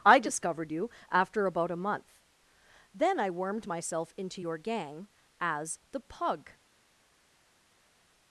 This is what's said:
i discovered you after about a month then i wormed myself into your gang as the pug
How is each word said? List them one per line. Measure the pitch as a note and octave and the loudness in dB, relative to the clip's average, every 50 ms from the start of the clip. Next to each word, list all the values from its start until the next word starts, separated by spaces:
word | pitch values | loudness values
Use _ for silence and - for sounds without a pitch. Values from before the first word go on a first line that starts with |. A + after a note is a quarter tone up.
| - | 12
i | G3+ A#3+ | 10 10
discovered | C4+ A3 D4+ - - - F3 D#3+ D#3 E3 D3+ | 10 8 0 -4 -2 -2 -4 -4 -4 -6 -4
you | D#3 D#3+ G3+ A#3+ - - - - | -4 -6 -6 -6 -8 -20 -8 0
after | - F3+ F#3 - - A3 G3 | 2 2 2 2 0 0 0
about | F#3 E3 F3+ E3 F3 | 0 0 0 -2 -2
a | E3+ | -2
month | E3+ F3+ G#3 G3 - - - - - _ _ _ _ _ _ _ _ _ - - - - _ | -4 -2 -4 -4 -4 -8 -16 -20 -20 _ _ _ _ _ _ _ _ _ -20 -20 -20 -20 _
then | - F#3+ D4+ F#4 G4 D4+ | -2 0 2 2 2 2
i | G#3+ F#3+ | 0 -2
wormed | F3 F3 F#3 F#3+ G3+ A3+ G3+ | -2 -2 -4 -2 -4 -4 -4
myself | G#3 E3+ E3+ E3 - F3+ D#3+ E3 - - | -6 -6 -6 -6 -4 -4 -4 -4 -4 -8
into | - F#3+ F#3 - G3 | -10 -8 -8 -8 -6
your | F3 E3 D#3+ D#3+ | -6 -6 -6 -6
gang | D#3 A3 A3+ G#3+ E3 C#3 D3 D#3 G3 - _ _ _ _ _ _ | -6 -6 -4 -4 -6 -8 -10 -14 -16 -16 _ _ _ _ _ _
as | F3+ E3+ D#3 D3 D#3+ D#3+ - - _ _ | -2 -2 -2 -2 -4 -6 -10 -12 _ _
the | - C#4 | -12 -12
pug | - _ - - F4 D#4+ G3 D3+ D3 - - _ _ _ _ _ _ _ _ _ _ _ _ _ _ _ _ _ _ _ _ _ _ _ _ _ _ _ _ _ _ _ _ _ _ _ | -12 _ -10 -4 -2 -2 -2 -4 -8 -20 -20 _ _ _ _ _ _ _ _ _ _ _ _ _ _ _ _ _ _ _ _ _ _ _ _ _ _ _ _ _ _ _ _ _ _ _